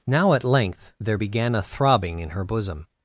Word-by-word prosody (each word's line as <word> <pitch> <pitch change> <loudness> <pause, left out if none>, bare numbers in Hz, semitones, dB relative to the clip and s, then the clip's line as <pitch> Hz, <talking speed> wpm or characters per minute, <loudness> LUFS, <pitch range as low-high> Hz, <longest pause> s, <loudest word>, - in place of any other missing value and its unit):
Now 180 +9 +4
at 130 - +2
length 125 -9 0
there 110 0 -1
began 115 +3 -1
a 105 - 0
throbbing 105 -8 +1
in 80 -1 -9
her 95 +2 -6
bosom. 95 -6 -5
110 Hz, 195 wpm, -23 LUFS, 90-125 Hz, -, Now